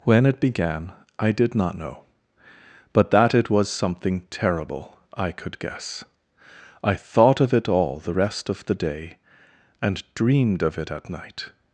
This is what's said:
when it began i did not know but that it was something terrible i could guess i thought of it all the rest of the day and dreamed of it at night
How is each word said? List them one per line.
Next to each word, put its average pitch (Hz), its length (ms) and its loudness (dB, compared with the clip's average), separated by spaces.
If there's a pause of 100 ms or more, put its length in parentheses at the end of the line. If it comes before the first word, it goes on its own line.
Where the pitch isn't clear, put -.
when 117 220 6
it 135 140 2
began 90 540 -2 (260)
i 110 120 2
did 117 220 2
not 92 240 -2
know 73 280 -12 (880)
but 104 200 2
that 113 240 4
it 117 140 2
was 104 200 2
something 92 600 -2
terrible 78 680 -4 (160)
i 92 180 -6
could - 280 -12
guess - 440 -12 (800)
i 98 120 2
thought 120 440 4
of 131 140 2
it 117 160 0
all 87 280 0
the 85 160 -6
rest 92 360 -2
of - 160 -6
the 101 100 -2
day 82 440 -6 (640)
and 101 200 -4 (120)
dreamed 117 480 0
of 80 160 -2
it 80 120 -8
at 76 200 -12
night - 400 -14 (240)